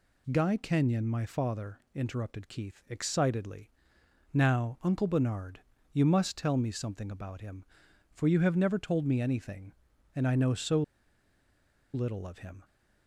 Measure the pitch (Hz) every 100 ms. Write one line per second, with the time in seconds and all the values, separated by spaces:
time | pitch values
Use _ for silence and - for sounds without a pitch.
0 | _ _ - 143 175 214 - 165 131 117
1 | 110 113 110 - 127 107 101 101 _ -
2 | 123 123 113 107 95 - 101 - _ 120
3 | - - 135 113 98 101 101 _ _ _
4 | _ _ _ 139 135 123 117 123 175 190
5 | 202 165 123 104 92 95 _ _ _ 143
6 | 143 185 185 - 156 135 117 - 113 98
7 | 104 98 98 92 104 95 - - _ _
8 | _ - 151 170 180 175 190 196 - 170
9 | 143 127 123 123 - 98 98 _ _ _
10 | _ - 131 127 131 123 - 156 151 _
11 | _ _ _ _ _ _ _ _ _ 127
12 | 120 104 92 87 95 95 - _ _ _